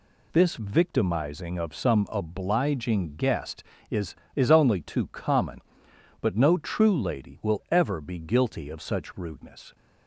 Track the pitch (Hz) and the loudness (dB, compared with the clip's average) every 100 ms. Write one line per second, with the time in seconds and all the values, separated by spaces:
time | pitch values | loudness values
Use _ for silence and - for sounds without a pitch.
0 | _ _ _ 160 180 - 104 123 175 131 | _ _ _ 4 4 0 0 0 2 2
1 | 95 85 73 73 85 87 82 - 127 107 | 2 0 -4 -8 -6 -4 -4 0 2 2
2 | 101 107 82 90 95 110 143 139 117 107 | 2 -4 -6 -6 -2 0 0 -2 0 -2
3 | 82 73 131 98 - - - - _ 104 | -2 -2 -2 -2 -4 -14 -18 -20 _ -4
4 | 98 - _ - 123 160 143 95 - 135 | -4 -8 _ -2 6 6 6 2 -2 -4
5 | 101 - - 135 82 64 _ _ _ _ | -4 -6 0 0 0 -8 _ _ _ _
6 | _ _ 110 95 143 175 - - 214 180 | _ _ -2 2 2 2 -4 2 2 4
7 | 92 69 67 - 107 107 _ 175 123 87 | -2 -6 -10 -6 -2 -2 _ 0 0 -4
8 | 76 87 80 120 127 - 73 80 - 98 | -6 -8 0 0 0 -4 -10 -10 -4 -4
9 | - - 85 76 - - - _ _ _ | -4 -10 -8 -10 -16 -20 -20 _ _ _